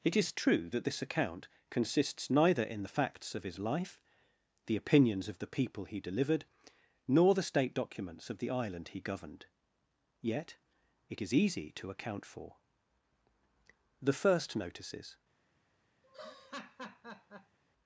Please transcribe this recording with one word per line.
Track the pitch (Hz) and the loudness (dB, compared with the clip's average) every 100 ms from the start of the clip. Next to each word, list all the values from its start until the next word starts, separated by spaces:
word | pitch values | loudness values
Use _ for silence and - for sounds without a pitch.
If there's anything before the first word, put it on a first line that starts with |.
It | 175 214 | 4 2
is | 180 | 0
true | - - 143 85 | 0 2 2 2
that | 117 | -2
this | - - | -2 -4
account | 131 - 110 87 - _ _ | -4 0 0 -2 -14 _ _
consists | 127 113 - 139 - - | -2 2 2 0 -4 2
neither | 135 170 156 | 6 6 4
in | 110 107 | 0 -4
the | 98 | -4
facts | - 135 - - 107 | -2 -2 -4 -10 -8
of | |
his | 95 85 | -8 -6
life, | 107 151 185 - _ _ _ _ _ _ - | -2 -2 -4 -10 _ _ _ _ _ _ -4
the | 104 | -4
opinions | - 151 123 95 95 | 6 8 8 4 -4
of | 98 | -8
the | - | -6
people | - 127 - 92 | -2 -2 -4 -8
he | 101 | -8
delivered, | 90 98 135 156 - _ - _ _ _ - | -4 -2 0 0 -2 _ -20 _ _ _ 2
nor | 139 185 | 6 6
the | 190 | 4
State | - 147 127 | 2 0 0
documents | - 120 - 92 82 - | -2 -4 -6 -8 -10 -12
of | 104 | -6
the | 123 | -4
island | 127 110 87 82 | -2 -4 -6 -10
he | 95 | -10
governed. | 95 98 76 78 - _ _ _ _ _ _ _ | -6 -8 -8 -16 -20 _ _ _ _ _ _ _
Yet | 117 117 165 - _ _ _ _ _ | -4 -4 -6 -18 _ _ _ _ _
it | - | -8
is | 101 | 2
easy | 135 208 - 76 | 4 4 0 -10
to | - 95 | -10 -12
account | 98 117 101 - | -10 -8 -8 -10
for. | - 80 - _ _ _ _ _ _ _ _ _ _ _ _ _ _ | -14 -16 -18 _ _ _ _ _ _ _ _ _ _ _ _ _ _
The | 131 | 0
first | 139 202 175 - 113 | 4 4 4 0 -4
notices | 90 - - - - - _ _ _ _ _ _ _ _ _ - - - - 269 - - 240 - 233 - _ 202 - _ _ _ | -6 -10 -14 -12 -14 -20 _ _ _ _ _ _ _ _ _ -18 -16 -18 -14 -14 -14 -16 -16 -16 -18 -18 _ -20 -20 _ _ _